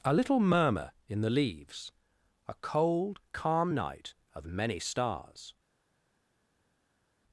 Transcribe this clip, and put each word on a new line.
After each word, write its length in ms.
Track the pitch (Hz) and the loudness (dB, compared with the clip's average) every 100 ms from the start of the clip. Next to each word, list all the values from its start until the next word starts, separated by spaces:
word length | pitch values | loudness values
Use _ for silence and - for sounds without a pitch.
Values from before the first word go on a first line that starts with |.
A 120 | 135 | 4
little 260 | 160 254 269 | 2 4 4
murmur 540 | 190 175 156 95 69 _ - | 4 4 4 2 -4 _ -6
in 140 | 104 | -2
the 80 | 110 | 2
leaves 600 | 127 131 78 69 - - _ _ _ _ _ - | 2 0 -4 -14 -16 -16 _ _ _ _ _ -16
A 80 | - | -12
cold, 580 | - 151 170 170 196 196 _ | -2 2 2 2 -2 -8 _
calm 420 | - 160 165 175 | -4 0 0 2
night 400 | 143 78 69 - - _ | 0 -2 -8 -18 -20 _
of 100 | - | -14
many 340 | 78 90 113 87 | -8 -2 -2 -2
stars. 760 | - - 123 87 - - - _ _ _ _ _ _ _ _ _ _ _ _ _ _ _ _ _ _ | -4 -2 -2 -4 -10 -18 -18 _ _ _ _ _ _ _ _ _ _ _ _ _ _ _ _ _ _